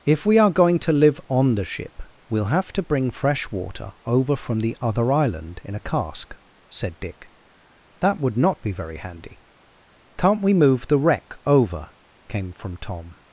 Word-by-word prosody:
"If 150 Hz, +3 st, +2 dB
we 215 Hz, +1 st, +6 dB
are 215 Hz, -1 st, +7 dB
going 175 Hz, -1 st, +4 dB
to 160 Hz, -, +3 dB
live 150 Hz, -1 st, +4 dB
on 130 Hz, -2 st, +3 dB
the 100 Hz, -2 st, -3 dB
ship, -, -, -7 dB, 0.3 s
we'll 110 Hz, -1 st, -2 dB
have 180 Hz, -, -1 dB
to 195 Hz, -, -1 dB
bring 135 Hz, -6 st, -1 dB
fresh 140 Hz, +3 st, -1 dB
water 95 Hz, 0 st, -8 dB
over 130 Hz, +4 st, +1 dB
from 115 Hz, -3 st, -3 dB
the 115 Hz, +1 st, -3 dB
other 120 Hz, +1 st, 0 dB
island 95 Hz, -, -1 dB
in 100 Hz, -, -9 dB
a 105 Hz, -, -7 dB
cask," -, -, -4 dB, 0.3 s
said -, -, +1 dB
Dick. -, -, -12 dB, 0.7 s
"That 195 Hz, -3 st, +1 dB
would 130 Hz, -4 st, -2 dB
not 185 Hz, +8 st, +2 dB
be 105 Hz, -, -4 dB
very 80 Hz, -4 st, -9 dB
handy." 85 Hz, -1 st, -14 dB, 0.8 s
"Can't 205 Hz, +4 st, +3 dB
we 200 Hz, 0 st, +3 dB
move 135 Hz, -8 st, +4 dB
the 145 Hz, -1 st, +3 dB
wreck 160 Hz, +2 st, 0 dB
over?" 115 Hz, -, +2 dB, 0.4 s
came 95 Hz, -3 st, -6 dB
from 90 Hz, 0 st, -11 dB
Tom. 85 Hz, -4 st, -11 dB
130 Hz, 180 wpm, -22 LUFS, 100-150 Hz, 0.8 s, are